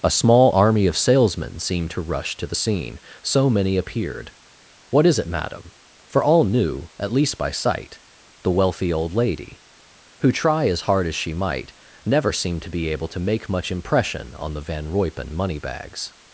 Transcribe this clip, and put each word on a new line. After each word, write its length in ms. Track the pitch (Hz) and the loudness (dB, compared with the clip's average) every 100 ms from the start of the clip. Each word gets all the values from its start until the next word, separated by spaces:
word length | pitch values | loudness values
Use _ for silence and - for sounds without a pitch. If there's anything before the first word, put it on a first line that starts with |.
A 60 | 90 | 2
small 420 | - 117 120 127 | 2 6 6 6
army 340 | 95 107 110 95 | 6 4 4 2
of 100 | - | 2
salesmen 640 | - 135 110 87 - 85 | 2 4 4 0 -8 -8
seemed 320 | - 87 82 | -4 -4 -4
to 100 | - | -6
rush 340 | 80 71 - - | -4 -4 -6 -8
to 100 | 85 | -6
the 80 | |
scene, 460 | - - 101 60 58 - - | -4 -2 -2 -4 -12 -18 -12
so 280 | - 139 135 | -2 2 4
many 260 | 104 95 95 | 4 2 0
appeared. 560 | - 117 85 58 - - - - - - - | 0 -4 -4 -6 -12 -20 -20 -20 -20 -20 0
"What 180 | 135 170 | 4 4
is 120 | 139 | 4
it, 100 | 82 | 0
madam?" 460 | 80 - - - - - _ - | -4 -4 -10 -16 -20 -20 _ -2
for 180 | 135 | 0
all 200 | 139 165 | 4 4
knew, 460 | 110 117 85 67 80 - | 4 2 0 -2 -10 -8
at 140 | 98 | -2
least 240 | 123 147 - | 0 0 -2
by 160 | 71 | -4
sight, 480 | - 123 - - - - - - - | -2 -2 -2 -8 -20 -20 -20 -20 -4
the 80 | 95 | 0
wealthy 440 | 90 95 - 90 | 2 2 2 -2
old 180 | 80 82 | 0 -2
lady, 480 | 98 120 76 - - _ - _ - - - | 0 0 -2 -8 -18 _ -20 _ -20 -20 0
who, 120 | 135 | 0
try 360 | 123 160 156 131 | 2 0 2 0
as 200 | 85 - | 0 0
hard 180 | 98 85 | 0 0
as 80 | |
she 200 | 78 87 | -2 -4
might, 400 | 80 95 67 - - - - 107 | -2 -2 -4 -8 -18 -20 -8 0
never 260 | 143 123 | 2 0
seemed 300 | - 92 85 | -2 -4 -4
to 140 | 78 85 | -4 -4
be 120 | 80 | -2
able 200 | 76 82 | -4 -4
to 120 | 92 | -4
make 300 | 92 110 - | -2 -2 -2
much 200 | 92 - | -4 -4
impression 640 | 90 - 143 - - - - | -6 0 0 0 -6 -12 -10
on 180 | 78 | -8
the 80 | 76 | -8
Van 240 | 73 78 76 | -6 -8 -4
Ruypen 480 | 92 87 - 65 | -2 -2 -4 -8
money 240 | 80 95 76 | -4 -4 -4
bags. 560 | 65 - - - - - - | -8 -10 -12 -12 -14 -16 -20